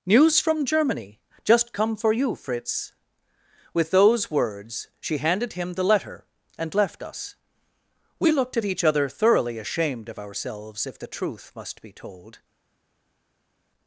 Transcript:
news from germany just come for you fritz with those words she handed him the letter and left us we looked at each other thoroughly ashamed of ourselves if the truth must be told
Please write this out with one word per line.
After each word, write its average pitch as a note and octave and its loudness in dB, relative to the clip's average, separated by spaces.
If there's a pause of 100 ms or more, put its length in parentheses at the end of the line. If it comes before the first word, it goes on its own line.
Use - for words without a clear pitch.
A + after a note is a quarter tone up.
news C#4 6
from D#4 0
germany G3 -2 (240)
just A#3 4
come A3 -2
for A3 0
you A3+ 0
fritz - -6 (760)
with E3 0
those G3+ 6
words A2+ -2 (120)
she - -4
handed F3+ -2
him F3+ -6
the F#3 -2
letter F3+ 0 (320)
and D#3+ -6
left G3 0
us - -12 (840)
we G#3 4
looked C#4+ 0
at G#3 -2
each F#3+ -2
other D3 2
thoroughly B2+ 2
ashamed A#2+ -4
of A2 -10
ourselves G#2+ -8
if B2+ -12
the A#2+ -10
truth C3+ -8
must - -12
be G2+ -16
told G2 -14 (1500)